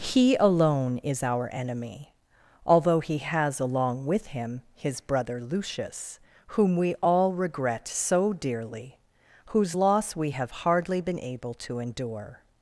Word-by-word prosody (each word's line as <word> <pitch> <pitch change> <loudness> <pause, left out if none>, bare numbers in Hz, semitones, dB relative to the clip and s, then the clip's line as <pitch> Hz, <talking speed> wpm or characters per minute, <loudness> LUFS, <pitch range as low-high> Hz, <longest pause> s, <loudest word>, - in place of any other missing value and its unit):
He 260 0 +5
alone 155 -10 +4
is 140 -4 -2
our 120 -1 -1
enemy, 125 +2 -8 0.5
although 170 0 +6
he 155 -1 -3
has 145 -1 -1
along 130 0 -1
with 210 +6 0
him 120 -1 -7
his 140 -4 -5
brother 125 -3 -2
Lucius, 180 +12 -6 0.3
whom 200 -5 +3
we 175 0 +1
all 185 +2 +5
regret 140 -11 -3
so 190 +3 +2
dearly, 120 - -7 0.5
whose 200 -5 +1
loss 200 +3 +3
we 155 -3 -2
have 130 -4 -5
hardly 175 +2 +1
been 180 -1 -4
able 125 -1 -9
to 120 0 -8
endure 120 -3 -8
145 Hz, 140 wpm, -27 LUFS, 125-180 Hz, 0.5 s, although